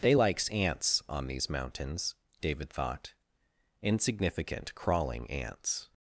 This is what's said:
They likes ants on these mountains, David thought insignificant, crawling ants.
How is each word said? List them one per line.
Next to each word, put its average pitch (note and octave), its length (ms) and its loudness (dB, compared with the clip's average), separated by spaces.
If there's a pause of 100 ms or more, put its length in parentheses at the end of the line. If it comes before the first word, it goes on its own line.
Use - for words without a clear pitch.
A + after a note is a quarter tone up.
They B2+ 140 8
likes A2 340 6
ants G2 600 0
on C#2+ 160 -2
these C2 240 -4
mountains, C#2 640 -4 (240)
David D2+ 300 -2
thought C2 440 -6 (680)
insignificant, G#2 960 0
crawling C2+ 560 0
ants. - 580 -6 (240)